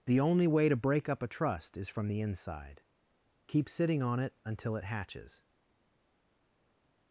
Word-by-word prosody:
The 125 +1 +6
only 170 +5 +5
way 155 -1 +6
to 145 - +5
break 140 +4 +1
up 140 -4 -2
a 120 - -2
trust 105 - -3
is 95 +2 -6
from 105 -2 -4
the 105 0 -2
inside. 85 -9 -6 0.7
Keep 150 -2 +1
sitting 165 -4 +1
on 120 0 0
it 135 0 -3
until 110 +1 -4
it 105 - -6
hatches. 105 -2 -8
120 Hz, 160 wpm, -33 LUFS, 105-150 Hz, 0.7 s, The